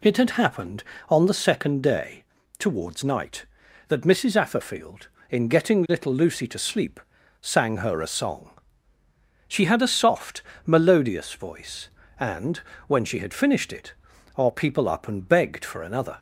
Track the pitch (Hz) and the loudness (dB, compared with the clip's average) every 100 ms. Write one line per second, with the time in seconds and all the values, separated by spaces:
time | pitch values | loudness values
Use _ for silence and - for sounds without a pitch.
0 | 214 208 254 - 208 - 92 - - - | 4 4 0 2 0 0 -10 -12 -14 -20
1 | - 160 185 202 - 147 151 139 139 95 | 0 4 4 2 0 0 0 0 2 0
2 | - - _ _ _ - 208 110 87 78 | -4 -16 _ _ _ -4 -4 -2 -6 -6
3 | 135 123 73 - - _ _ - _ 147 | -4 -4 -6 -14 -18 _ _ -20 _ 0
4 | 160 185 254 202 151 120 - 80 80 98 | 4 4 4 0 0 -4 -6 -14 -14 -20
5 | - _ _ 123 117 156 - 208 170 165 | -20 _ _ -2 2 2 4 2 2 0
6 | 143 131 165 - 123 113 - 220 - - | -2 2 0 0 -8 -6 -4 -4 -4 -8
7 | _ _ _ _ - - 113 107 113 80 | _ _ _ _ 0 0 2 -2 -2 -2
8 | 80 - 110 73 - _ _ _ _ _ | -4 -4 -6 -6 -14 _ _ _ _ _
9 | _ _ _ _ _ - 180 226 247 - | _ _ _ _ _ 0 2 2 2 4
10 | 233 - - - - - - 160 165 175 | 2 2 -8 -18 -20 -12 2 4 6 6
11 | 123 85 - - 92 78 - - - _ | 4 -4 -8 -14 -14 -14 -16 -16 -18 _
12 | _ - 123 85 127 - - - - 139 | _ -6 -6 -4 -6 -6 -12 -20 -2 0
13 | 107 107 95 - 285 269 - - - - | 0 -6 -8 0 2 2 -2 -12 -16 -20
14 | _ - _ - 127 - 156 - 110 80 | _ -20 _ 0 0 2 -2 0 -2 -2
15 | - 101 92 170 143 - - - 82 120 | -4 -8 2 2 2 -6 -12 -12 -6 -6
16 | 98 - | -6 -10